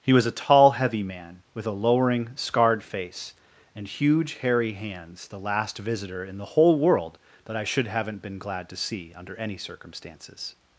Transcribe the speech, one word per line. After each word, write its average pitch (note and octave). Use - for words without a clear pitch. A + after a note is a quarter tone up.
He C3
was A#2+
a A2+
tall, C#3
heavy A2+
man, F2+
with A2
a A2
lowering, A#2+
scarred A2+
face, -
and G#2
huge D3
hairy A#2+
hands F#2
the G#2
last G#2
visitor G2+
in F#2+
the G2+
whole D#3+
world C3+
that A2
I G#2+
should A#2+
haven't G#2
been G2
glad F#2
to F2+
see E2+
under F#2
any G#2+
circumstances. -